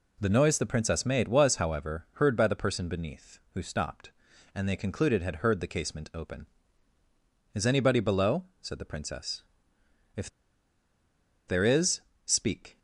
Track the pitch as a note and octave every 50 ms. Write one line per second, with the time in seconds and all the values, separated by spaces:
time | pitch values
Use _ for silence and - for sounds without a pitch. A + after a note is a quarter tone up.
0 | _ _ _ - G2+ F#2+ G2+ B2 D3 D#3 D3 - B2+ G#2+ - A#2 A2 - F2 -
1 | - B2 C3+ C3 G#2 F#2 A2 C#3+ D3 C3 - - F2 E2 D#2 D2+ C#2+ D#2 D#2 E2
2 | - _ _ - D3 D3 A#2+ G2+ A2+ G2+ G2 - - G2+ - - F2+ E2 F2 E2+
3 | E2+ D2 C2+ - - - - - _ _ _ G2 F2 - - A2 F2 D2+ - _
4 | - - _ _ _ _ _ - - _ _ G2 F#2+ G2 F#2+ - - G2 F2 -
5 | D3+ - A#2 F#2+ F2 F#2 D#2+ D2+ - A2+ A2 E2+ F2+ - - F#2 D#2 - - D#2+
6 | D#2 - - E2 D#2 - - B1 - _ _ _ _ _ _ _ _ _ _ _
7 | _ _ _ _ _ _ _ _ _ _ _ G#2 F#2+ B2 C3+ C#3 A#2 C3 B2+ B2
8 | G2+ G#2+ G2 F#2+ F#2+ G#2 C#3 F3+ F#3 _ _ _ - - - C#2 - - - D#2
9 | D2 - C#2+ B1+ - - - - _ _ _ _ _ _ _ _ _ _ _ _
10 | _ _ _ - F#2+ - _ _ _ _ _ _ _ _ _ _ _ _ _ _
11 | _ _ _ _ _ _ _ _ _ - F#2+ F2+ G2 A2+ C3 D#3 F3+ F#3 - -
12 | _ _ _ _ _ - - - - A#2 F2 - - - - _